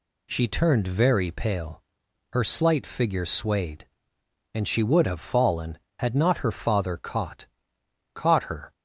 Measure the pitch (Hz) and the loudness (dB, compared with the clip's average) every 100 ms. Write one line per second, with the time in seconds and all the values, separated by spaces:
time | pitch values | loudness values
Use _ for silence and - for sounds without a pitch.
0 | _ _ _ - 117 - 170 123 92 92 | _ _ _ -2 -2 2 2 2 2 2
1 | 127 110 90 - 113 92 80 78 _ _ | 2 2 0 -2 -2 -2 -6 -12 _ _
2 | _ _ _ 127 113 - 165 156 - - | _ _ _ -2 0 2 2 2 -4 -4
3 | 117 95 87 - 107 104 85 76 - _ | -2 0 0 0 2 -2 -2 -8 -18 _
4 | _ _ _ _ _ 110 101 - 110 165 | _ _ _ _ _ -4 -2 0 2 4
5 | 151 87 - 123 120 82 80 80 _ - | 2 -2 -2 2 2 0 -6 -10 _ -4
6 | 123 127 165 175 117 - - 104 92 85 | -2 2 2 2 -2 -2 0 0 0 -6
7 | - 113 90 - - _ _ _ _ _ | -4 -4 -4 -10 -20 _ _ _ _ _
8 | _ - 165 151 - 78 - _ | _ -2 2 2 2 -10 -12 _